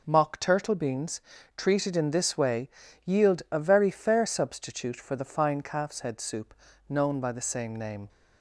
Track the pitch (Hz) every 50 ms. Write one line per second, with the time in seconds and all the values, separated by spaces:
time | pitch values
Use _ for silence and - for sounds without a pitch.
0 | _ 151 156 156 151 - - - - - 180 202 - - 214 165 160 139 131 131
1 | 151 165 - - _ - - - - _ _ - - 190 196 202 - 202 175 170
2 | 151 147 143 175 175 - - - 143 127 117 117 131 - _ - - - - _
3 | _ 175 185 208 214 196 185 156 - _ 151 156 151 170 196 208 208 196 - -
4 | - 220 220 233 226 - - - 147 127 - - - - - - - 120 120 -
5 | - - 139 123 135 - - - 151 147 143 143 143 - - 151 147 147 - -
6 | - 123 113 - - - - 110 110 _ - _ - - - _ _ _ 139 143
7 | 143 143 143 135 127 123 120 123 - - - 127 117 113 113 110 110 107 104 101
8 | 101 104 _ _ _ _ _ _